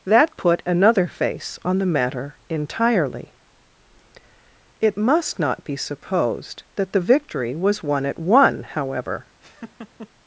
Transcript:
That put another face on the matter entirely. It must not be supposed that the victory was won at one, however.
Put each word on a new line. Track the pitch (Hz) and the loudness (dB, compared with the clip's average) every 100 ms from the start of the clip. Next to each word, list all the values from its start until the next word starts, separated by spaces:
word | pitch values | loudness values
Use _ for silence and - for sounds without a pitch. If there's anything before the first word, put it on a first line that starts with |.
That | - 226 320 | 4 4 4
put | - 175 170 | 2 0 0
another | - 175 202 226 | 0 4 4 4
face | 175 - 123 80 - - | 0 -2 -4 -4 -12 -8
on | 175 190 | -2 0
the | |
matter | 190 151 127 131 139 - _ | 0 0 -2 -4 -8 -12 _
entirely. | 160 151 - 233 220 139 - - _ _ _ _ _ _ _ _ - _ _ _ _ _ _ | -4 -4 -2 0 2 0 -6 -14 _ _ _ _ _ _ _ _ -20 _ _ _ _ _ _
It | 220 208 | -2 0
must | 220 320 - - | 2 2 0 -2
not | 147 - | -2 -2
be | - | -6
supposed | 139 - 143 - 185 120 80 - - _ | -8 -8 -10 -2 0 0 -2 -8 -18 _
that | - 190 | -6 -2
the | 196 | -2
victory | 180 285 - 147 120 | 2 2 2 -4 -4
was | 151 190 208 | -2 -2 -2
won | 147 143 139 | -2 0 -2
at | - | -4
one, | 165 240 202 - | 2 4 4 2
however. | 117 156 135 135 123 92 - _ - - 220 _ 220 _ 214 _ | -6 -6 -4 -4 -6 -8 -8 _ -20 -20 -20 _ -20 _ -20 _